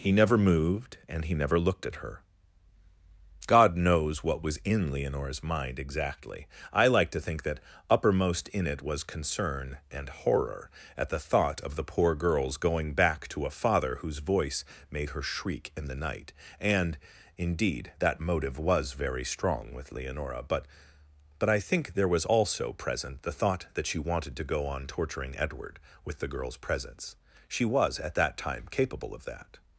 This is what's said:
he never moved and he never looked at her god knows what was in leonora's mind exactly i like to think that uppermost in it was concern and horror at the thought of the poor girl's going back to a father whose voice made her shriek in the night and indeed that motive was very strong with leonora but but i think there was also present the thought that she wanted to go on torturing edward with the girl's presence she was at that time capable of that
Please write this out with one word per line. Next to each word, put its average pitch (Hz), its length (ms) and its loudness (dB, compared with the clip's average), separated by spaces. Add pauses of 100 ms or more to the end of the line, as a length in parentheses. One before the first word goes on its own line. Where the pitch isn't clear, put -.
he 98 100 4
never 107 240 8
moved 95 600 4 (100)
and 80 180 -4
he 80 100 0
never 73 240 2
looked 87 260 0
at - 120 -6
her 52 260 -12 (1200)
god 110 320 8
knows 82 460 4
what 78 180 0
was 78 240 -2
in 98 260 2
leonora's 69 520 -4
mind 71 340 -4
exactly 69 720 -6 (260)
i 113 140 6
like 110 240 6
to 82 100 -4
think 78 220 -6
that 73 160 -4 (280)
uppermost 95 600 4
in 95 180 -2
it 71 160 -2
was 73 240 -4
concern 67 760 -6 (120)
and 71 160 -10
horror 57 640 0 (260)
at 67 140 -2
the 82 100 -2
thought 80 400 2
of 73 160 -8
the 73 80 -2
poor 85 320 2
girl's 73 400 2
going 80 380 0
back 78 340 2
to - 160 -4
a 69 60 -2
father 76 460 0
whose 73 240 -8
voice 78 440 0 (260)
made 73 200 -4
her 78 120 -6
shriek - 540 -6
in 73 120 -6
the 65 80 -6
night 71 360 -8 (300)
and 90 360 2 (380)
indeed 85 640 -2
that 82 220 2
motive 78 400 -2
was 78 320 2
very 65 320 -4
strong 60 500 -2
with 64 180 -12
leonora 65 560 -8
but 71 180 0 (720)
but 107 100 2
i 107 80 4
think 143 360 -2
there 95 200 2
was 82 120 2
also 104 500 2
present 67 500 -6
the - 140 -6
thought 95 380 0
that 78 120 -4
she - 120 -4
wanted 80 360 -4
to 73 100 -6
go 73 220 -2
on 67 220 -8
torturing 71 500 -6
edward 76 400 -6 (240)
with 76 160 -10
the 71 100 -4
girl's 65 280 -6
presence - 580 -8 (320)
she - 180 -2
was 107 360 2
at 78 140 -4
that - 220 2
time 58 320 -6
capable 58 460 -2
of 53 120 -14
that - 320 -14 (200)